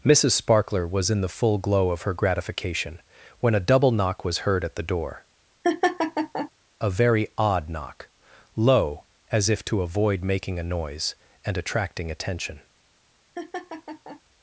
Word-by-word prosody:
Missus 145 -3 +7
Sparkler 105 -5 +3
was 95 +2 0
in 105 -2 +1
the 95 - -1
full 105 +2 +1
glow 95 -1 +2
of 85 -1 -4
her 100 - -1
gratification, 90 -1 -2 0.4
when 120 -2 +3
a 105 - +4
double 130 +8 +5
knock 100 -4 -1
was 90 -1 0
heard 95 -3 0
at 85 - -6
the - - -4
door. 85 0 -5 1.6
A 110 - +1
very 110 +2 +3
odd 95 -7 +1
knock. 75 -5 -10 0.5
Low, 110 - +3 0.3
as 110 -2 +3
if 105 -3 +1
to 105 -5 0
avoid 95 +1 0
making 95 -2 -2
a - - -5
noise 80 -3 -4 0.3
and - - -3
attracting 85 -3 -3
attention. 85 +2 -6
95 Hz, 140 wpm, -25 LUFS, 90-110 Hz, 1.6 s, Missus